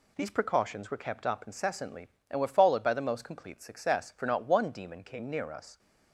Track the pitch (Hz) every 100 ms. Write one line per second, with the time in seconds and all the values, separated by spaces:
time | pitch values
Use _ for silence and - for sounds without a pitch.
0 | _ - 208 - 208 127 104 110 101 135
1 | - 107 127 107 - - 190 - 104 85
2 | 87 _ _ 139 135 196 190 120 117 120
3 | 135 117 - 117 95 - - - 170 127
4 | - - 127 113 117 190 190 107 90 82
5 | 101 123 120 151 82 76 - - _ _
6 | _